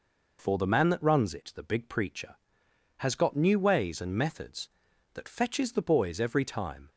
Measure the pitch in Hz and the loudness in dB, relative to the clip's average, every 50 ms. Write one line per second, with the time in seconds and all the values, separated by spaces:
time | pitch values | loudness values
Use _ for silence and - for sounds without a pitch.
0 | _ _ _ _ _ _ _ _ - 98 98 92 95 92 107 127 156 175 175 - | _ _ _ _ _ _ _ _ -2 -2 0 2 2 2 4 4 4 2 2 2
1 | 151 156 156 143 113 90 - - _ - - - 73 _ 104 120 120 _ - 120 | 2 2 4 4 2 0 -4 -10 _ -14 -14 -14 -6 _ -4 -4 -4 _ -4 -4
2 | 101 87 _ - - - - _ _ _ _ _ _ _ _ _ _ _ _ - | -4 -4 _ -12 -14 -14 -16 _ _ _ _ _ _ _ _ _ _ _ _ -4
3 | - 131 120 - 170 147 - 139 156 185 208 202 185 202 190 143 98 87 80 - | -4 -4 0 2 0 0 2 2 4 4 4 4 4 2 2 2 0 -2 -4 -6
4 | 90 90 92 107 139 160 - - 65 - - - - _ _ _ _ _ _ _ | -4 -2 0 0 0 -2 -4 -8 -14 -12 -12 -14 -14 _ _ _ _ _ _ _
5 | _ _ _ - - - - - 240 240 - - 269 226 - 220 - - 160 131 | _ _ _ -16 -16 -14 -4 -4 -2 -2 0 -4 -4 -2 -2 -4 2 2 2 2
6 | 98 87 85 95 117 120 - 143 135 - - 113 98 82 69 67 69 71 _ | 2 0 0 -2 -2 0 0 0 -2 0 -4 -4 -4 -6 -6 -10 -18 -20 _